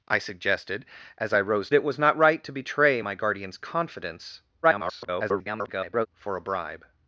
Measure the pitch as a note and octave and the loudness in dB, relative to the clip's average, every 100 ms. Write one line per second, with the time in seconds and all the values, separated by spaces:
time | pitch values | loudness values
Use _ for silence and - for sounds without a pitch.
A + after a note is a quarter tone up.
0 | _ G#2+ - F2+ G2 F#2 - G2+ - - | _ -2 -2 -4 0 0 -2 -8 -8 -20
1 | - - A2 G#2 G2 G#2 F#2+ C#3+ D3+ C#3 | -20 -8 0 2 2 0 4 2 2 2
2 | D3+ D3 D#3 D#3+ - C3+ C3 - D3 B2 | 2 6 4 4 -6 -12 -6 4 4 4
3 | G#2 G2 G#2+ G2 F#2+ - - E3 E3 - | -2 -2 -2 -2 -8 -12 -6 -4 -4 -8
4 | F2+ D#2+ - - _ _ E3 G#2 F2+ - | -12 -12 -18 -20 _ _ 2 4 -2 -8
5 | - F2+ G#2+ G2 F#2+ G#2+ G2+ G2 F2+ A#2 | -6 -4 0 -2 -4 -6 -6 -6 -2 -2
6 | A2+ _ G2+ F#2 E2+ F#2+ D#2 E2 - _ | -2 _ -6 -6 -2 -4 -4 -12 -18 _